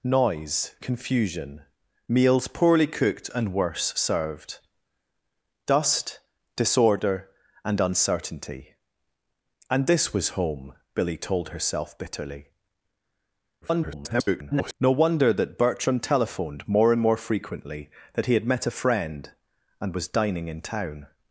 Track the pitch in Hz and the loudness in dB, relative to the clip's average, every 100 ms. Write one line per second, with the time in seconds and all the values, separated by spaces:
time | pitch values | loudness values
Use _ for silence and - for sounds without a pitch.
0 | 123 135 120 80 78 - - _ - 123 | 2 4 4 0 -4 -4 -6 _ -6 -4
1 | - 127 101 82 69 73 - _ _ _ | 0 2 2 -2 -8 -12 -18 _ _ _
2 | - 123 127 131 - - 170 165 151 - | 0 4 6 4 0 2 4 6 2 2
3 | 113 95 - 123 107 92 90 85 - - | 0 0 -6 -4 -2 0 0 -2 -4 -2
4 | - 90 80 76 - - _ _ _ _ | 0 0 -2 -6 -12 -18 _ _ _ _
5 | _ _ _ _ _ _ - 139 147 - | _ _ _ _ _ _ 2 2 4 -2
6 | - - _ _ _ - 117 - 113 101 | -4 -16 _ _ _ -2 2 6 6 4
7 | 104 95 - _ _ _ 107 101 92 92 | 0 -2 -6 _ _ _ -2 0 2 2
8 | - 85 - 78 - 67 65 _ _ _ | 0 0 -4 -12 -10 -12 -14 _ _ _
9 | _ _ _ _ _ _ _ 131 135 170 | _ _ _ _ _ _ _ 0 4 2
10 | - 101 - - 85 71 67 - _ - | 2 0 -2 0 -2 -2 -10 -18 _ -2
11 | 87 82 - 92 82 82 - 80 76 - | -2 -4 -2 -2 -2 -4 -4 -4 -6 -8
12 | 82 - 71 71 - _ _ _ _ _ | -10 -8 -8 -10 -16 _ _ _ _ _
13 | _ _ _ _ _ _ - 165 107 78 | _ _ _ _ _ _ -2 -2 -2 -8
14 | 71 120 104 90 69 143 - - 131 131 | -4 -2 0 -2 -2 -4 -4 0 0 4
15 | 165 165 127 98 90 85 120 101 - 127 | 2 4 2 2 -2 0 0 0 -2 -2
16 | - 139 110 - 80 73 - 104 117 117 | 0 0 0 -4 -8 -8 0 4 4 4
17 | 113 110 - 107 - 80 73 76 73 - | 2 0 0 -4 -4 -12 -10 -12 -12 -20
18 | - - 117 113 113 127 120 - 131 113 | -8 -4 2 2 2 0 -2 -2 0 0
19 | 80 73 69 _ _ _ _ _ 101 87 | -2 -8 -12 _ _ _ _ _ -6 -4
20 | - 117 107 87 82 80 - 110 87 76 | -2 0 0 -2 -6 -8 -8 -6 -6 -8
21 | 73 _ _ | -16 _ _